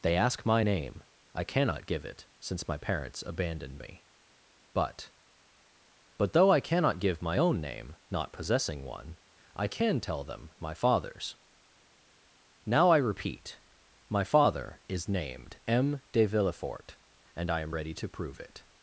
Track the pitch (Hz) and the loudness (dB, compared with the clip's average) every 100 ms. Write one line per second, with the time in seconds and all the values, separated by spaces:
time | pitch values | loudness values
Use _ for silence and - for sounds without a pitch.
0 | 85 87 120 - 113 113 104 95 67 - | 4 4 2 0 2 4 4 0 -2 -10
1 | - _ _ - 90 135 135 76 - 78 | -20 _ _ -8 -2 2 2 0 -2 -4
2 | - - - _ - 90 - 76 - 85 | -4 -14 -20 _ -8 -6 -4 -4 -2 -4
3 | 64 - - 80 85 80 67 69 - - | -4 -10 -8 -4 -2 -4 -8 -12 -14 -16
4 | _ _ _ _ _ _ _ 98 78 - | _ _ _ _ _ _ _ 0 0 -4
5 | - _ _ _ _ _ _ _ _ _ | -18 _ _ _ _ _ _ _ _ _
6 | _ - 101 165 190 156 - 175 151 85 | _ -2 2 6 6 4 2 2 2 2
7 | 95 85 85 107 175 107 71 55 62 76 | 0 0 0 2 2 2 -2 -8 -12 -16
8 | _ 87 71 - 80 123 - 73 67 50 | _ -2 -2 -6 0 0 0 -6 -8 -10
9 | 65 85 _ _ - - 104 - 226 143 | -12 -14 _ _ -16 -4 -4 0 0 0
10 | - 76 67 53 80 - 80 78 123 110 | -2 -6 -6 -10 -14 -10 -8 0 2 2
11 | - - - - _ _ _ _ _ _ | 0 -10 -14 -14 _ _ _ _ _ _
12 | _ _ _ _ _ _ 107 123 180 160 | _ _ _ _ _ _ 2 4 6 6
13 | 123 98 - - - - _ _ _ _ | 4 0 -4 -6 -14 -18 _ _ _ _
14 | _ 101 95 151 135 73 57 - - 92 | _ 0 4 6 6 2 -8 -12 -6 -6
15 | - 98 71 64 60 - - 117 139 143 | -2 -2 -2 -8 -14 -10 0 2 2 -2
16 | _ 117 107 107 95 - 71 57 - - | _ 2 4 4 2 0 -8 -8 -14 -20
17 | _ _ _ - 85 80 78 80 78 80 | _ _ _ -6 -2 -2 -2 -4 -6 -6
18 | 98 - 78 67 - - - _ | -8 -6 -8 -8 -16 -18 -20 _